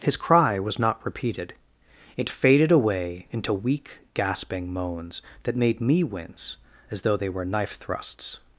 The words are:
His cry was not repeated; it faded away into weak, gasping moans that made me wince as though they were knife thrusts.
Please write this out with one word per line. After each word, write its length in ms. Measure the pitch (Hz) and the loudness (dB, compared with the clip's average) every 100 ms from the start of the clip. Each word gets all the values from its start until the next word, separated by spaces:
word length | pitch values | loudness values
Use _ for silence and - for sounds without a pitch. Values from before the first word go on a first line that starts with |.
His 160 | - - | 0 -2
cry 420 | - 170 139 98 | 4 4 6 0
was 200 | 101 113 | -4 0
not 260 | 113 - | 0 0
repeated; 480 | 104 - 123 95 85 - _ _ _ - - - | -8 -6 -6 -6 -10 -14 _ _ _ -20 -14 -6
it 120 | 117 | -6
faded 420 | - 135 139 156 | 2 6 6 8
away 560 | 165 110 95 87 90 - | 6 4 0 -4 -8 -8
into 220 | 117 107 | -6 -2
weak, 460 | 101 117 147 - - _ | -2 0 -2 -6 -20 _
gasping 580 | - 98 98 - 92 90 | -2 -2 -2 -4 -6 -4
moans 480 | 92 90 85 85 - - - | -4 -4 -6 -10 -12 -14 -8
that 120 | - 120 | -4 0
made 240 | 120 113 | 0 2
me 220 | 117 170 | 2 2
wince 540 | 147 95 82 - - - - - - | 0 -4 -10 -10 -10 -10 -20 -20 -12
as 120 | 101 | -2
though 140 | 110 101 | 0 0
they 120 | 98 | -2
were 160 | 92 | -4
knife 320 | 92 107 101 - | -2 -2 -4 -8
thrusts. 640 | - 92 - - - - _ | -8 -6 -6 -8 -8 -10 _